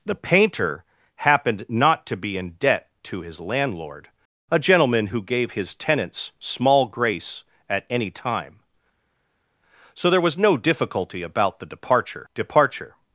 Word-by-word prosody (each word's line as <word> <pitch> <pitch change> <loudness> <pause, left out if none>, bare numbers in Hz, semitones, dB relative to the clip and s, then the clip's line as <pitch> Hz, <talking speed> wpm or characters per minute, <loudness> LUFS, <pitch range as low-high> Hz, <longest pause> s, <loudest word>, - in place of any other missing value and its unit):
The 210 - -3
painter 195 +3 +2 0.3
happened 140 -8 +2
not 145 +8 +3
to 115 - -5
be 100 -2 -6
in 90 -1 -8
debt 85 - 0
to - - -9
his 85 -2 -13
landlord 90 - -5 0.4
a 165 - +5
gentleman 140 - +4
who 110 +3 -5
gave 120 +3 -2
his 100 -6 -6
tenants - - -2
small 135 +1 +3
grace 115 -8 -3 0.3
at 100 -1 -2
any 120 -4 -1
time; 90 - -6 1.3
so 175 - 0
there 185 0 +5
was 175 0 0
no 210 -1 +5
difficulty 95 - -2
about 85 -2 -1
the - - -12
departure - - -2
departure. - - +1
120 Hz, 140 wpm, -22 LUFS, 95-155 Hz, 1.3 s, a